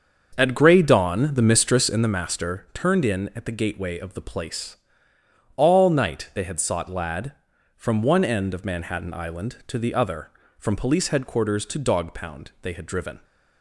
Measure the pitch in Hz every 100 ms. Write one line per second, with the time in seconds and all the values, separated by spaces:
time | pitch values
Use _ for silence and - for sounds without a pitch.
0 | _ _ _ - 131 120 151 185 147 117
1 | 90 92 147 131 113 113 - 123 - 107
2 | 113 95 82 - 87 92 - - 175 190
3 | 123 92 98 120 - 110 110 - 92 85
4 | 98 98 - 98 82 - - - _ _
5 | _ _ _ _ _ - 156 190 185 151
6 | 101 71 - 104 87 85 - 90 82 92
7 | 85 82 131 _ _ _ _ _ - 110
8 | 117 180 139 110 95 90 101 87 85 90
9 | 87 80 85 85 110 - - 120 117 117
10 | 107 80 - _ _ _ - 104 127 165
11 | - 147 131 117 107 104 - 156 123 92
12 | 82 - 85 71 73 _ 92 85 80 92
13 | 80 - _ _ _ _